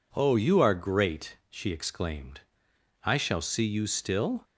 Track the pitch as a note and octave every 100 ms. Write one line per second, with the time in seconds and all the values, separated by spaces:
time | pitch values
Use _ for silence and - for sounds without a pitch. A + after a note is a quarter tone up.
0 | _ - C#3+ A#2+ A#2+ G3 A#2+ F2+ G2 F#2+
1 | G2 D#2 - - _ - G#2 D#2+ - -
2 | E2+ D2+ C2 C2 _ _ _ _ _ _
3 | - C#3 - F2 E2 - A2+ G#2+ G#2 -
4 | - G2 D#3 B3 _